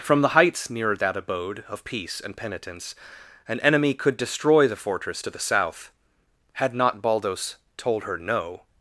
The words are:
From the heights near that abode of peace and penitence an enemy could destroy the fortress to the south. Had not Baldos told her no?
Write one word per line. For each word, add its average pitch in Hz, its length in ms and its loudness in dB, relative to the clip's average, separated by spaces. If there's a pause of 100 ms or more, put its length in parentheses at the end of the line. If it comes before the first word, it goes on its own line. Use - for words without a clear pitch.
From 143 200 4
the 139 140 2
heights 165 320 6
near 113 280 -2
that 95 200 -2
abode 95 520 -6
of 104 160 -10
peace 95 360 -8
and 98 160 -12
penitence 92 600 -10 (520)
an 117 120 -4
enemy 147 340 4
could 131 240 2
destroy 147 500 4
the 110 80 0
fortress 92 460 -6
to - 120 -6
the - 100 -14
south. 98 500 0 (640)
Had 131 200 -2
not 123 300 2
Baldos 107 540 0 (200)
told 110 280 -2
her 92 160 -6
no? 87 420 -4 (200)